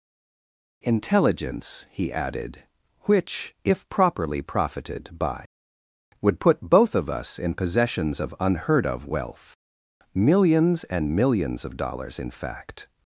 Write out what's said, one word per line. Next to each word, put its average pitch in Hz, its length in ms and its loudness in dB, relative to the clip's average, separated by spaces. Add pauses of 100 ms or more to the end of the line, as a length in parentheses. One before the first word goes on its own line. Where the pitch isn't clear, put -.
(840)
'Intelligence,' 107 1080 0
he 85 220 -4
added, 65 480 -6 (420)
'which, - 520 0 (100)
if - 240 0
properly 78 540 0
profited - 760 -4
by, 65 260 -4 (760)
would 101 200 2
put 160 200 4
both 196 340 4
of 78 140 0
us 60 300 -6
in 87 160 -2
possessions 87 680 0
of 73 200 -4
unheard 95 460 2
of 65 200 -6
wealth 67 500 -6 (580)
millions 165 720 4
and 80 320 -2
millions 95 480 2
of 64 120 -10
dollars 64 420 -6
in 64 120 -6
fact.' - 560 -12 (200)